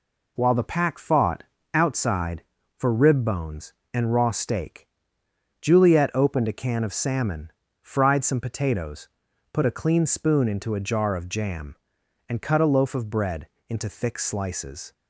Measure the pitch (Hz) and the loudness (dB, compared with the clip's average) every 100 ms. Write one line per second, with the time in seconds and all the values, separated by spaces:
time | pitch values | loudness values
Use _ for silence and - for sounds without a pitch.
0 | _ _ _ - 123 120 - 170 175 - | _ _ _ 0 2 2 0 -2 -2 -4
1 | - 151 98 78 - _ _ 156 165 - | 0 2 2 -2 -12 _ _ 0 0 0
2 | 127 95 85 85 _ _ _ _ 127 113 | -2 0 -2 -6 _ _ _ _ -2 6
3 | 151 143 113 92 80 76 - _ _ 120 | 6 6 2 -2 -6 -10 -14 _ _ -4
4 | 117 117 120 104 - 107 78 - _ _ | 0 2 0 -2 -4 -4 -4 -14 _ _
5 | _ _ _ _ _ _ - 180 180 156 | _ _ _ _ _ _ 4 6 8 6
6 | 143 131 139 135 110 101 123 113 110 - | 4 2 2 2 -2 -2 -4 -2 -2 -4
7 | 139 131 113 78 80 _ _ _ - 139 | -4 -2 -2 -4 -10 _ _ _ -6 2
8 | 135 139 - 127 120 - 139 104 78 76 | 2 2 0 -4 -6 -4 -2 -2 -4 -12
9 | - _ _ _ _ - 127 - 160 170 | -18 _ _ _ _ -2 -2 0 0 2
10 | 156 - 156 151 117 101 113 104 98 113 | 0 -2 0 2 2 -2 -4 -4 -2 -2
11 | 107 92 90 107 104 82 73 - _ _ | 0 -2 -4 -4 -4 -6 -10 -16 _ _
12 | _ _ _ 117 - 156 160 135 135 131 | _ _ _ -8 0 2 4 2 2 -4
13 | 107 107 98 80 76 _ _ 113 104 - | -4 -2 -2 -4 -10 _ _ -6 -6 -4
14 | 120 - - 104 95 90 69 69 - _ | -6 -4 -6 -4 -4 -6 -12 -14 -18 _